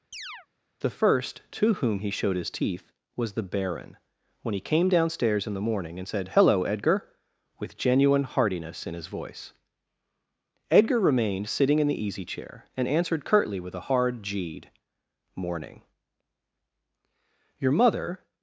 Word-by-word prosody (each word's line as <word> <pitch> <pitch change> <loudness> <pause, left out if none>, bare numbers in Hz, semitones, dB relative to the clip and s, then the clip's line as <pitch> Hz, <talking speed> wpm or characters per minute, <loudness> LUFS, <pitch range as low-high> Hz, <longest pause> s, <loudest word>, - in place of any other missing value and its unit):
The - - +1
first - - +1
to 220 +1 +2
whom 115 - -1
he 105 0 -3
showed 100 -1 -1
his 90 - -3
teeth - - -4 0.2
was 115 -4 -3
the 110 - -3
baron, 95 -1 -5 0.4
when 110 -3 -3
he - - -4
came 165 - +2
downstairs 165 - +2
in 105 - -4
the 100 - -4
morning 95 -6 -3
and 95 - -9
said 95 -3 -4
"Hello, 95 -1 +5
Edgar!" 105 0 0 0.5
with - - -8
genuine 140 +2 +4
heartiness 95 -12 -2
in 85 - -6
his 85 - -8
voice. - - -10 1.2
Edgar 225 +3 +6
remained 110 - +1
sitting 145 +5 +3
in 150 - +3
the 145 -7 -1
easy 100 -3 -5
chair - - -10
and 130 -1 -1
answered 165 +1 0
curtly 105 - +3
with 90 0 -9
a - - -6
hard 125 -3 +1
"G'd 95 -5 -6 0.6
morning." 90 -3 -7 1.7
"Your 130 0 +1
mother 185 -2 +2
110 Hz, 145 wpm, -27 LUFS, 95-140 Hz, 1.7 s, Edgar